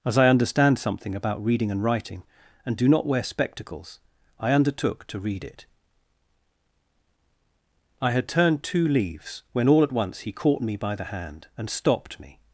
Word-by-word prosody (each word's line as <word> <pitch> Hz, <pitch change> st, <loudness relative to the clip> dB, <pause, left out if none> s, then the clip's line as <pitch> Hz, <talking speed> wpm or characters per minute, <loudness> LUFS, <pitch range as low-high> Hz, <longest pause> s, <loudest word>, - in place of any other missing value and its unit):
As -, -, -1 dB
I 130 Hz, -1 st, +8 dB
understand 130 Hz, +2 st, +4 dB
something 100 Hz, -2 st, -5 dB
about 105 Hz, +1 st, -4 dB
reading 115 Hz, -1 st, +1 dB
and 100 Hz, +1 st, -3 dB
writing, 115 Hz, -5 st, -2 dB, 0.4 s
and 115 Hz, -, -3 dB
do 125 Hz, +3 st, +1 dB
not 150 Hz, +3 st, +5 dB
wear 135 Hz, -4 st, 0 dB
spectacles, -, -, -6 dB, 0.4 s
I -, -, -1 dB
undertook 140 Hz, 0 st, +1 dB
to 105 Hz, -, -8 dB
read 100 Hz, -1 st, -6 dB
it. -, -, -15 dB, 2.4 s
I 125 Hz, -, +1 dB
had 125 Hz, +1 st, -1 dB
turned 165 Hz, -3 st, +2 dB
two 170 Hz, -3 st, 0 dB
leaves, 100 Hz, -, -3 dB
when 125 Hz, +1 st, +2 dB
all 155 Hz, +1 st, +7 dB
at 140 Hz, -3 st, -1 dB
once 110 Hz, -6 st, -3 dB
he 105 Hz, -, -8 dB
caught 145 Hz, +3 st, 0 dB
me 110 Hz, -3 st, -4 dB
by 105 Hz, 0 st, -4 dB
the 95 Hz, -, -8 dB
hand, 85 Hz, -6 st, -11 dB
and -, -, -7 dB
stopped -, -, -1 dB
me. -, -, -21 dB
120 Hz, 170 wpm, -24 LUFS, 105-140 Hz, 2.4 s, I